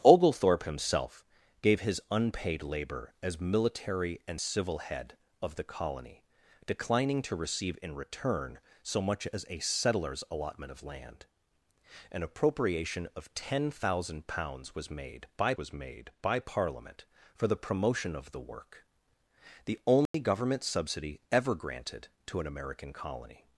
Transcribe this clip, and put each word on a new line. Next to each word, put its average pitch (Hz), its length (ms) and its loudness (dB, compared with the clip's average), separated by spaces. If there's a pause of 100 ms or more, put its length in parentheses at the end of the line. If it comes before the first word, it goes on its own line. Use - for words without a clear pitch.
Oglethorpe 139 600 10
himself 73 600 -2 (380)
gave 107 200 6
his 98 280 0
unpaid 104 540 0
labor 73 580 -6
as 87 180 -4
military 92 880 0
and 82 140 -6
civil 90 380 -2
head - 400 -8 (240)
of 80 140 -6
the - 80 -6
colony, 65 600 -6 (420)
declining 135 560 0
to - 140 -4
receive 82 460 -4
in 80 140 -10
return 73 640 -4 (220)
so - 200 -2
much 101 260 -2
as - 220 -6
a 85 100 -8
settler's 85 720 -2
allotment 73 400 -6
of - 120 -16
land. 71 420 -14 (880)
An 87 120 -4
appropriation 90 920 0
of - 180 -14
ten 143 380 -2
thousand 87 540 -2
pounds 67 480 -6
was - 180 -8
made 67 440 -10
by 117 200 2
was - 180 -8
made 65 460 -12
by 113 180 2
Parliament 76 680 -4 (280)
for 113 140 0
the 101 80 4
promotion 101 600 0
of - 160 -10
the - 80 -8
work - 440 -14 (840)
the 110 200 -4
only 143 340 6
government 123 420 0
subsidy 76 600 -4 (100)
ever 123 220 4
granted 65 540 -8 (180)
to - 120 -6
an 80 80 -2
American 71 460 -8
colony. 60 540 -10 (120)